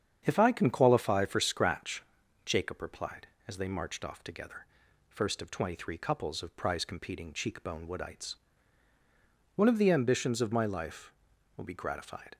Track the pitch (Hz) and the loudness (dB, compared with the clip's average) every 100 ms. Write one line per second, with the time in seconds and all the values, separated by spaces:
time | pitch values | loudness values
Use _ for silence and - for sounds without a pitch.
0 | _ _ - 147 233 240 135 - 127 123 | _ _ 0 6 4 6 2 6 8 8
1 | - 98 98 110 - - 95 80 - - | 4 2 2 0 -2 2 0 0 -6 -10
2 | _ _ _ _ - 101 90 - 82 - | _ _ _ _ -2 -2 -2 -10 -12 -8
3 | 82 - - _ - 92 95 95 82 - | -10 -10 -20 _ -14 -8 -4 -4 -6 -8
4 | 76 - - 85 78 - - _ _ _ | -10 -12 -14 -14 -14 -16 -20 _ _ _
5 | _ - 104 - - - 95 85 - 82 | _ -4 -2 -2 -10 -4 -4 -4 -8 -8
6 | - 151 82 78 82 - 95 87 - 87 | -4 -4 -4 -6 -10 -4 -2 -2 -4 -8
7 | - 92 82 73 110 - - 82 82 90 | -8 -10 -10 -6 -6 -6 -10 -8 -8 -8
8 | 76 - - - _ _ _ _ _ _ | -8 -10 -14 -14 _ _ _ _ _ _
9 | _ _ _ _ _ - 214 220 196 160 | _ _ _ _ _ 4 4 6 6 6
10 | 120 127 131 117 113 117 110 92 80 - | 4 2 2 0 2 2 0 -2 -8 -10
11 | - _ _ _ _ - 95 90 76 73 | -20 _ _ _ _ -12 -12 -6 -6 -6
12 | - - - | -10 -16 -16